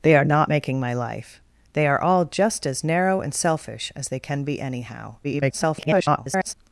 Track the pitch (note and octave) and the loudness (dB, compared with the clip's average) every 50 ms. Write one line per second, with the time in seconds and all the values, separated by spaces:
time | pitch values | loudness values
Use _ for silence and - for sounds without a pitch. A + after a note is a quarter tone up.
0 | - D#3 D#3 C#3+ C#3 C#3+ D3 D3+ D3 - D#3 D3 - - C3 C3+ C3 A#2+ A#2+ B2 | 6 6 6 6 6 4 4 2 4 2 2 0 0 -2 -4 -2 -2 -2 -2 -4
1 | A#2+ A2+ A2 A2 A2+ - - - _ _ _ _ _ _ - D#3 D3+ C#3+ C#3+ - | -4 -6 -8 -10 -12 -16 -20 -20 _ _ _ _ _ _ -2 0 2 2 2 2
2 | - E3+ F#3 F3+ F3 C#3 - - G3 A3+ - - - C#3+ C3 - - D#3 E3 F3+ | 2 4 4 4 2 0 0 0 0 2 0 -2 -4 -4 -4 -2 -2 0 0 2
3 | F#3 F#3+ F#3+ F#3+ - C#3+ - - - E3+ D#3+ D3+ - - A2 A2 - - - C#3+ | 2 2 0 0 -2 -4 -4 0 0 0 0 0 -4 -12 -12 -10 -12 -12 -10 -10
4 | C3+ - C3 C3 - - C#3+ C#3 C#3 D3 C#3+ - - C3+ B2+ B2 A#2+ A2+ A2 A2+ | -8 -6 -6 -8 -4 -4 -4 -4 -2 -4 -4 -4 -4 -6 -6 -8 -8 -10 -14 -14
5 | A2 G#2+ A2 - - C#3+ C3 C#3+ C#3 C3+ - - - D#3+ D3+ - - D3+ D#3 - | -14 -16 -16 -8 -6 -4 -2 0 0 0 0 0 0 0 0 0 0 2 2 4
6 | - - D3 - A2+ C3+ D#3+ F#3+ F#3+ - - _ _ _ | 4 2 0 0 0 -2 -2 -2 -2 -2 -8 _ _ _